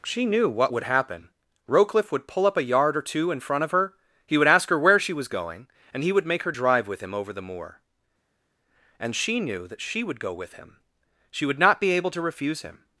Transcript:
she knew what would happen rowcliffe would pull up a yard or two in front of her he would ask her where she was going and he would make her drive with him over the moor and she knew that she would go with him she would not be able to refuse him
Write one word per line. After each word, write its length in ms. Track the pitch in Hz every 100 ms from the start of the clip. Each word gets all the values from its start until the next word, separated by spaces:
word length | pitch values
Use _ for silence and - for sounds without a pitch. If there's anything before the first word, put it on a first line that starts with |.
she 200 | - 233
knew 240 | 247 214 208
what 240 | 110 127
would 140 | 120
happen 440 | 117 131 131 85 85 _ _ _ -
rowcliffe 460 | 147 202 220 208
would 140 | 139 -
pull 200 | - 196
up 100 | 190
a 60 |
yard 340 | 127 127 151 151
or 40 |
two 300 | - 156 170
in 100 | 143
front 240 | - 143
of 60 | 156
her 240 | 180 190 _ _ _
he 120 | _ 151
would 100 | 147
ask 220 | 175 -
her 100 | 165
where 200 | 170 202
she 140 | -
was 160 | 156 123
going 380 | 101 85 85 127 _ _
and 100 | 131
he 100 | 165
would 140 | 196 160
make 160 | 170
her 100 | 175
drive 360 | 131 127 123 101
with 140 | 95
him 140 | 95
over 180 | 104 101
the 100 | 98
moor 380 | 92 90 80 - _ _ _ _ _ _ _ _ _ _ _ _
and 160 | 117 113
she 240 | - 240
knew 280 | 160 95 90
that 140 | 113
she 220 | - 220
would 160 | 233 120
go 140 | 98
with 200 | 87 90
him 240 | - - _ _ _ _ _ _
she 160 | - 147
would 140 | 139
not 200 | 185 -
be 120 | 190
able 200 | 180 180
to 100 | 170
refuse 400 | 165 - 143 156
him 240 | 80 - _ _